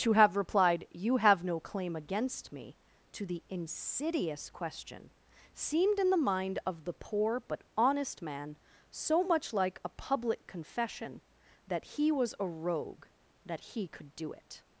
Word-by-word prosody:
To 225 - +5
have 210 -3 +9
replied 185 -3 +4
"You 225 +9 +1
have 205 -6 +7
no 175 -2 -1
claim 180 0 -5
against 200 - -3
me," - - -13 0.3
to 210 - -6
the 180 -3 -5
insidious 180 - -2
question, - - -9 0.4
seemed 380 +7 +2
in 375 -1 +5
the 375 - +5
mind 190 - +1
of 165 -4 -4
the 175 - -3
poor, 215 +6 0
but - - -7
honest 270 +4 +3
man, 150 -3 -7 0.3
so 325 +3 +2
much 335 -9 +1
like 185 -3 +1
a - - -2
public 240 -4 -2
confession 190 +7 -5 0.5
that - - -3
he 300 +1 +2
was 255 -6 +1
a 195 - 0
rogue, 165 -1 -4 0.4
that - - -5
he 215 -6 -6
could 145 -2 -16
do 160 -2 -6
it. - - -16
200 Hz, 160 wpm, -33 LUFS, 170-255 Hz, 0.5 s, have